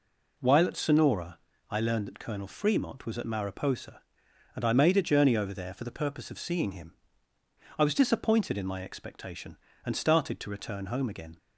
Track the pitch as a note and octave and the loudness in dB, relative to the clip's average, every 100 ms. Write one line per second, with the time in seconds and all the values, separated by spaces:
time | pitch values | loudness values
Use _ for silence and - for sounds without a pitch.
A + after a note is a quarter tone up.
0 | _ _ _ _ B2+ C#3+ F#3 F3+ - D3+ | _ _ _ _ 4 6 4 0 2 6
1 | D3+ G2+ E2+ - _ _ _ G#2+ A2+ A2+ | 6 2 -4 -14 _ _ _ -2 0 0
2 | G2+ - - G2+ G2 - G#3 F#3+ E2+ - | -4 -8 -8 -6 -8 -2 0 0 -2 -8
3 | - G#2 A2+ A2 G2+ - C#3+ B2 - A2+ | -8 -6 -4 -4 -4 -2 -2 -2 -6 -20
4 | _ _ _ _ _ - A#2+ A#2+ D#3 F#3+ | _ _ _ _ _ -4 2 4 4 4
5 | - D3 C#3+ A2+ G2+ F#2+ F2+ G2 A#2+ - | 2 4 6 4 0 -4 -8 -8 -10 -4
6 | D3 C#3 - A2 - F3 G#2+ F2 D#2+ _ | -6 -6 -12 -12 -4 -2 -2 -4 -14 _
7 | _ _ _ _ _ _ - - D3+ - | _ _ _ _ _ _ -16 0 2 4
8 | C4 A3+ - A3 - G2+ F#2+ F#2+ F#2+ - | 4 4 4 2 2 -2 -2 -4 -6 -10
9 | - - F#2 E2+ - E2 _ _ A#2+ A2+ | -12 -10 -10 -10 -12 -16 _ _ -6 -2
10 | - D#3+ C#3 - - G2+ - G2+ G2 B2+ | 2 2 2 -8 -6 -8 -6 -8 -4 -4
11 | B2 F2+ D#2+ E2+ _ | -4 -6 -12 -16 _